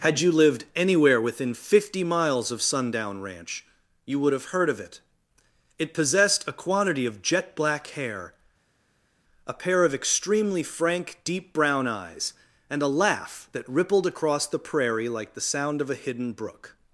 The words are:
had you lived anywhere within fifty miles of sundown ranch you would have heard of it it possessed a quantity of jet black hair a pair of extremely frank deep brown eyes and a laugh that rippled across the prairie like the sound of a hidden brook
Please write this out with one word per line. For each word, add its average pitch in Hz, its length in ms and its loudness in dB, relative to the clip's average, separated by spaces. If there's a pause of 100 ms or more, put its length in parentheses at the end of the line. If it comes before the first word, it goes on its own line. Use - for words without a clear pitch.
had 156 180 2
you 175 120 4
lived 156 320 6 (120)
anywhere 156 460 6
within 120 320 -2
fifty 202 500 2
miles 160 480 0
of 117 120 -6
sundown 110 580 -4
ranch 90 420 -12 (400)
you 139 160 -4
would 143 140 2
have 131 120 -4
heard 180 220 0
of 123 120 -4
it - 200 -16 (760)
it 160 160 -4
possessed 196 540 2
a 139 60 -8
quantity 180 520 0
of 107 160 -6
jet - 340 -2
black 151 340 -2
hair 107 440 -10 (1160)
a 131 40 -8
pair 180 300 2
of 151 100 4
extremely 196 720 0
frank 170 600 -2
deep 180 280 -6
brown 143 360 2
eyes 90 460 -8 (360)
and 147 120 -2
a 139 120 0
laugh 160 560 -2
that 120 160 -10
rippled 180 380 2
across 151 400 0
the 151 140 -4
prairie 120 500 -2
like 110 240 -8
the - 80 -10
sound 147 400 -2
of 135 80 -4
a 127 120 -6
hidden 120 320 -6
brook - 420 -12 (180)